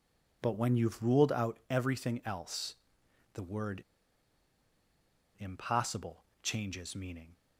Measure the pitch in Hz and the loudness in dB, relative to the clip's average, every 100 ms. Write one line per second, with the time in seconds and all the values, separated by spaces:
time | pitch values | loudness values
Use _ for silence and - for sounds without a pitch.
0 | _ _ _ _ 120 104 120 120 113 - | _ _ _ _ -2 2 2 4 2 2
1 | 113 131 143 131 117 - _ 127 127 123 | 4 8 8 6 -2 -4 _ 0 0 -2
2 | 123 117 113 92 82 - - - _ _ | -2 -4 -4 -8 -6 -8 -8 -10 _ _
3 | _ _ _ - 90 104 107 98 - _ | _ _ _ -12 -8 -4 -4 -6 -12 _
4 | _ _ _ _ _ _ _ _ _ _ | _ _ _ _ _ _ _ _ _ _
5 | _ _ _ _ 98 92 - 117 120 104 | _ _ _ _ -10 -10 0 0 0 -6
6 | 90 - _ _ - 110 101 92 85 101 | -10 -14 _ _ -4 -4 -4 -8 -8 -8
7 | 92 85 82 87 _ | -8 -10 -16 -20 _